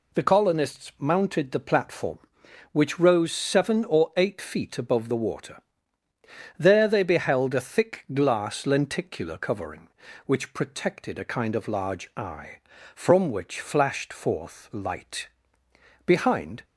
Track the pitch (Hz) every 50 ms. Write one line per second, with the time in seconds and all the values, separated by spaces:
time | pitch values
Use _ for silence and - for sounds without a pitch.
0 | _ _ _ 175 143 - 190 202 214 190 165 156 143 131 - - - - _ _
1 | 143 143 170 190 196 190 - 170 139 127 - 135 - - 165 139 120 - - -
2 | - 85 80 - _ _ _ _ _ - - - - _ _ 151 151 147 - -
3 | 170 180 180 170 165 160 - - - - - 196 175 - 220 220 226 165 156 156
4 | 160 - _ 185 185 202 - - - - - 185 123 - - - 123 - 127 117
5 | 110 117 120 113 113 98 76 - - - - - _ _ _ _ _ _ _ _
6 | _ _ _ _ _ _ - - - - - - 147 185 208 214 220 208 214 202
7 | 185 170 175 151 - 165 139 127 135 131 135 127 - - - - 220 220 - -
8 | _ - 131 139 143 135 117 107 104 110 - - - 139 139 143 143 139 - -
9 | 180 _ - - 95 80 82 - - - 123 - 82 76 76 78 - _ _ _
10 | - - - - _ - 135 131 - - _ - 147 135 _ - - 196 - -
11 | - - 90 98 98 - - 131 117 110 110 110 - - 107 98 95 98 95 90
12 | - - _ - 110 90 78 73 - - - _ _ _ - - - - _ -
13 | - - 175 190 190 151 110 95 87 - - - - - - 147 139 135 - -
14 | - _ - - - 135 101 78 82 80 - - - - - 104 95 92 90 -
15 | - _ - - - - _ _ _ _ _ _ _ _ _ _ _ _ _ _
16 | _ - 175 - - 254 220 104 73 78 104 131 - _ _